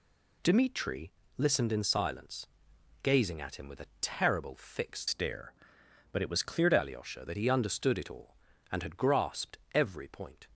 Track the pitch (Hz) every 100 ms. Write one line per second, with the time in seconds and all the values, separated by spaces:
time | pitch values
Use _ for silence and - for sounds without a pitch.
0 | _ _ _ _ - 202 262 - - 65
1 | 85 _ _ - 143 - 117 107 104 107
2 | 85 65 - - - _ - - - -
3 | - 135 95 80 71 - 69 69 80 _
4 | - - 175 92 71 65 - - 120 -
5 | - - 85 52 - _ - - - -
6 | _ 104 80 85 - - 170 147 69 62
7 | - - - 90 113 131 107 - 135 101
8 | - 64 57 _ _ _ _ 90 85 80
9 | 131 135 78 - - - _ 147 120 85
10 | 69 - 85 - -